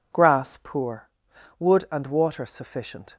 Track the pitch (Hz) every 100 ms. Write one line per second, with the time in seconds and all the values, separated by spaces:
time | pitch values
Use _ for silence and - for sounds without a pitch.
0 | _ - 165 139 135 - - 143 123 110
1 | _ _ _ - - _ 175 190 - 151
2 | 135 151 160 143 123 - - 131 110 -
3 | 104